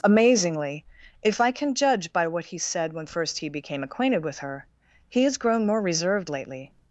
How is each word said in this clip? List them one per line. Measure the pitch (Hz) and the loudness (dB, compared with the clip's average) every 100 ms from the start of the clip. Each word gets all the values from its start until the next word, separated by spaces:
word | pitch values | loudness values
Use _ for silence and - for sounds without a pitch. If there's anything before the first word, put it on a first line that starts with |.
"Amazingly | 208 214 233 240 175 156 147 190 - - - - | 6 6 6 6 2 -2 -6 -8 -14 -20 -20 -2
if | 214 208 | -2 2
I | 240 | 0
can | 254 294 | 2 -2
judge | 254 277 233 165 | 2 2 2 0
by | 180 165 | -2 0
what | 170 - | -2 -6
he | 170 | -8
said | - 180 160 | -4 -2 -4
when | 160 156 | -6 -8
first | 170 160 - | -4 -4 -6
he | 156 | -8
became | 147 - 143 | -8 -8 -8
acquainted | 139 - 262 208 | -8 -2 0 0
with | 156 135 | -2 -8
her. | 139 139 - _ _ _ _ | -10 -12 -16 _ _ _ _
He | 247 | 2
has | 269 262 | 2 2
grown | 233 226 208 | 0 2 2
more | 220 | 0
reserved | 190 160 175 202 165 | 0 0 0 -2 -2
lately." | 139 127 131 135 _ _ | -8 -8 -14 -16 _ _